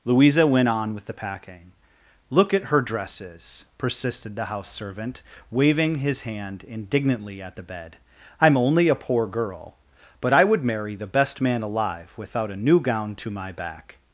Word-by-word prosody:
Louisa 145 +6 +6
went 130 -3 +4
on 110 -1 -1
with 105 -1 -13
the - - -9
packing. 95 -2 -11 0.6
"Look 195 +2 +4
at 195 -1 +2
her 150 0 +3
dresses!" 90 - -8
persisted 120 -4 -4
the 115 0 -4
house 105 -2 -7
servant, 110 +4 -8 0.3
waving 155 +6 +3
his 140 -2 -2
hand 100 -5 -9
indignantly 110 -2 -3
at 90 -1 -14
the - - -12
bed. 85 -3 -14 0.4
"I'm 160 -3 +7
only 150 +7 +4
a - - +4
poor 120 -3 -1
girl, 110 -3 -7 0.4
but 125 +2 +2
I 175 - +9
would 210 -7 +2
marry 105 -3 -3
the 105 +1 -9
best 140 +7 +1
man 125 -3 0
alive 105 -6 -4
without 110 0 -5
a 100 - -10
new 150 - +5
gown 110 -6 -3
to 110 - -9
my 95 -2 -8
back. - - -11
115 Hz, 175 wpm, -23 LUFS, 100-135 Hz, 0.6 s, I